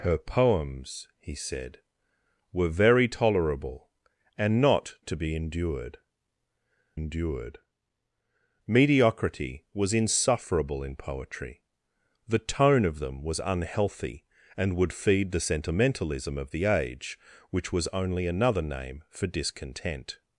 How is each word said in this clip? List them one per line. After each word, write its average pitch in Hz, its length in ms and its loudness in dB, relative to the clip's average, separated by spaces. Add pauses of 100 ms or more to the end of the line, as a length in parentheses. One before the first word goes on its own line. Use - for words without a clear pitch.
"Her 85 160 2
poems," 76 880 0 (120)
he - 160 -10
said, 64 440 -10 (720)
"were 90 180 2
very 117 380 6
tolerable, 80 840 0 (440)
and 107 240 2
not 131 360 4 (100)
to 90 100 -4
be 78 200 -2
endured 78 640 -4 (960)
endured;" 78 680 -6 (1080)
mediocrity 113 1040 2
was 98 220 0
insufferable 85 880 0
in 67 120 -8
poetry. 65 680 -12 (680)
The 110 80 2
tone 139 480 4
of 78 140 0
them 67 240 -6
was 80 200 -4
unhealthy, 90 840 -2 (300)
and 95 220 0
would 90 160 2
feed 98 380 2
the 87 100 0
sentimentalism 80 960 -2
of 67 140 -8
the 80 140 -2
age, 69 540 -2 (300)
which - 240 -2
was 87 160 0
only 92 380 -2
another 95 360 2
name 67 460 -8
for - 180 -6
discontent. 71 920 -8 (200)